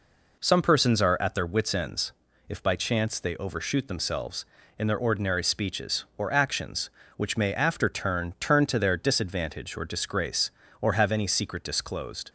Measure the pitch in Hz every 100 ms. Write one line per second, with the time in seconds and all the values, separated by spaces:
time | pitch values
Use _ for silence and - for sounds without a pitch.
0 | _ _ _ _ - 180 170 147 127 110
1 | 95 90 95 - 87 104 107 95 69 50
2 | - _ _ _ - - 95 92 - 113
3 | 110 - 90 82 95 82 - 139 - 85
4 | - 76 60 - - - - - 107 107
5 | 117 101 98 90 85 - 98 - 52 -
6 | - - 104 143 139 - 60 - - _
7 | - - 107 - 101 101 151 - 104 -
8 | 98 90 87 - - 147 143 120 98 87
9 | 139 127 95 92 80 - - - 82 -
10 | - 98 80 - - _ - - 110 101
11 | 104 107 98 - 98 87 - - - 90
12 | 64 - -